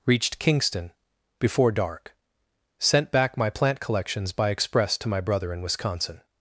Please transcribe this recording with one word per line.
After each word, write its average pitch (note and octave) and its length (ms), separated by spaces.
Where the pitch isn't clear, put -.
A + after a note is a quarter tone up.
Reached - 340
Kingston C3 520
before A#2+ 320
dark. F#2 440
Sent - 320
back C3 260
my A2 140
plant C3+ 300
collections G2 520
by G#2 200
express - 480
to - 100
my G2 120
brother F#2+ 300
in F2 120
Wisconsin. F2 580